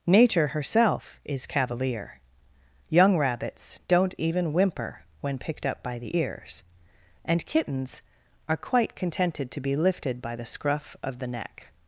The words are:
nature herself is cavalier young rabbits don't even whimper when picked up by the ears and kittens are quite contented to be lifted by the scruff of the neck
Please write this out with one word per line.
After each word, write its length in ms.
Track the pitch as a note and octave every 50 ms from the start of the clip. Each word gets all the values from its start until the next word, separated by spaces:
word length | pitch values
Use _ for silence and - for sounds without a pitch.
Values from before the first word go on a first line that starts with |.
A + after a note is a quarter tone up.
| _
nature 400 | - F3+ G#3 B3 A#3 - F3 D3+
herself 720 | C#3 - D#3 C#3 - - A3 A#3 F#3 C3+ - - - - - _
is 200 | - C#3 C3 -
cavalier 680 | - - C#3+ C3 B2 B2 A#2+ C3 C3 A#2+ A2 E2 - - _ _ _ _ _ _ _ _ _ _ _ _ _ _ _
young 300 | D#3 E3 F#3 G3+ F#3+ E3
rabbits 580 | C#3+ C3 A#2+ A#2 - A#2 - - - - - - _
don't 280 | - F3+ F3 F#3+ F#3 -
even 340 | - - E3 E3 F3+ F3+ D#3
whimper 500 | D3 E3+ G3 F#3+ - - A#2 D#2+ - - - _ _ _
when 160 | - C#3 C#3
picked 260 | C3 - - D3 - -
up 200 | C#3 - - -
by 160 | B2 A#2+ A#2+
the 180 | A#2+ A2 -
ears 480 | E3+ C#3+ G#2+ - - - - - - - _ _ - - _ _ _ _ _ _ _ -
and 200 | - E3+ E3+ -
kittens 560 | - - A3 - - C#3 C3 C3 C3 - - _ _ _ _ _ _ _ _ _ -
are 80 | D#3+
quite 380 | - - - - B3 A#3 - -
contented 560 | - F#3 F3 - - F3+ F3 - - C#3 B2+
to 100 | - C#3
be 140 | C3 C#3 C#3
lifted 480 | D3 D#3+ F#3+ F3+ - - C3+ B2 B2
by 140 | - A#2 A#2+
the 100 | A#2+ A#2
scruff 480 | - - - - D3 C#3+ D3+ - - - -
of 160 | - C#3 B2+ B2
the 80 | B2+
neck 460 | B2 B2 A#2 - - _ - - - _ _ _